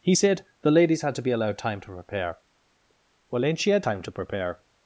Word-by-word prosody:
He 185 0 +4
said 190 0 +4 0.2
the 150 - +4
ladies 165 0 +6
had 145 -4 -1
to - - -5
be 125 -1 0
allowed 110 -3 -1
time 105 -4 -4
to 95 - -19
prepare." 90 -1 -6 0.9
"Well, 125 +1 0
ain't 155 +2 +1
she 200 - +3
had 205 -1 +3
time 100 -5 -2
to - - -9
prepare?" 95 -2 -6
125 Hz, 225 wpm, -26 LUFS, 100-165 Hz, 0.9 s, ladies